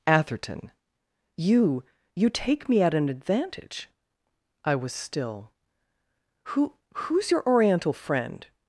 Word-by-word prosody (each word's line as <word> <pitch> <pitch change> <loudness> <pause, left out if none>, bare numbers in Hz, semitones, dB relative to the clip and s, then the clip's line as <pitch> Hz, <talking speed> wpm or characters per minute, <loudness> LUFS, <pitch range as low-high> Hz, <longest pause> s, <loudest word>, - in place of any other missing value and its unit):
'Atherton, 155 -7 +1 0.7
you 180 - +3 0.3
you 220 +6 +4
take 285 +3 -1
me 235 -6 +5
at 170 -3 +3
an 150 -2 +2
advantage.' 190 - -4 0.8
I 150 -2 +3
was 130 -2 -5
still. 110 -7 -7 1.0
'Who 290 +1 0 0.2
who's 390 -1 0
your 335 -6 +2
Oriental 200 - +4
friend? - - -4
180 Hz, 110 wpm, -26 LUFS, -, 1.0 s, me